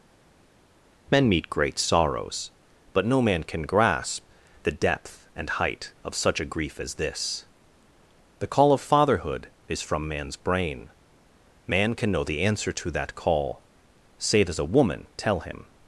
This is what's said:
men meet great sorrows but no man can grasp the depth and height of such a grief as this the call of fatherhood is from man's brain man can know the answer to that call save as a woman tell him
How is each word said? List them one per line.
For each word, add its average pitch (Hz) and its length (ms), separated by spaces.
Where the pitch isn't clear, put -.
men 139 180
meet 85 200
great 71 300
sorrows 65 720
but 95 120
no 131 160
man 95 220
can 80 200
grasp 92 640
the - 80
depth - 480
and 78 140
height - 440
of 85 120
such - 240
a 82 60
grief 76 340
as 65 160
this - 500
the 98 80
call 143 260
of 131 80
fatherhood 92 680
is 80 140
from 78 260
man's 73 300
brain 85 540
man 104 280
can 110 160
know 78 120
the 76 180
answer 101 320
to - 180
that 71 240
call 73 480
save 101 320
as 80 100
a 73 60
woman 87 500
tell 101 240
him - 260